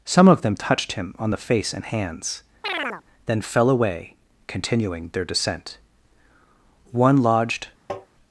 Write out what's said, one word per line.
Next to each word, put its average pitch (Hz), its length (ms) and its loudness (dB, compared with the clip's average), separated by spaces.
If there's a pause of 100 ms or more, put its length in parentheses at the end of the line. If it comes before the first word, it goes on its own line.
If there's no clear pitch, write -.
Some 185 220 8
of 170 140 8
them 101 140 0
touched - 380 -2
him 92 260 -10
on 110 120 -2
the 98 80 -2
face - 360 -2
and 98 100 -10
hands, - 580 -8 (840)
then 110 160 -2
fell 123 280 2
away, 101 460 -2 (300)
continuing 90 680 -4
their 92 120 -4
descent. - 540 -6 (1120)
One 127 260 4
lodged 117 500 0 (640)